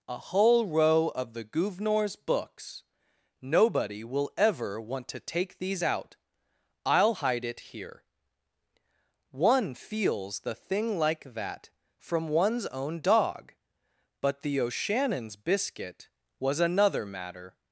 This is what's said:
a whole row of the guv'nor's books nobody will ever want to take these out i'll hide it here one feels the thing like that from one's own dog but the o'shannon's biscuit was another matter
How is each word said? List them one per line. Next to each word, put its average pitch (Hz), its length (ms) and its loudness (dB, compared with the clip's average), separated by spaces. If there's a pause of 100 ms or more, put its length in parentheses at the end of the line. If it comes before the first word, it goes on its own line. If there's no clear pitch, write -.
a 123 100 -6
whole 220 480 4
row 160 500 4
of 120 180 -4
the 117 100 -6
guv'nor's 208 720 -2
books - 680 -4 (580)
nobody 131 640 2
will 135 340 -2
ever 123 440 0
want 120 260 -6
to 127 120 -10
take - 380 -6
these 185 260 -4
out 123 340 -4 (680)
i'll 185 300 4
hide 123 300 0
it 120 160 -6
here - 440 -12 (1300)
one 175 420 2
feels 120 680 -4
the 117 160 -4
thing 214 420 -2
like 160 260 0 (100)
that 98 360 -6 (280)
from 165 320 -2
one's 202 380 2
own 147 340 -6
dog 180 520 0 (680)
but 139 200 -2
the 143 180 0
o'shannon's 131 760 -2
biscuit 107 720 -4 (320)
was 143 200 0
another 170 460 2
matter 90 520 -10 (140)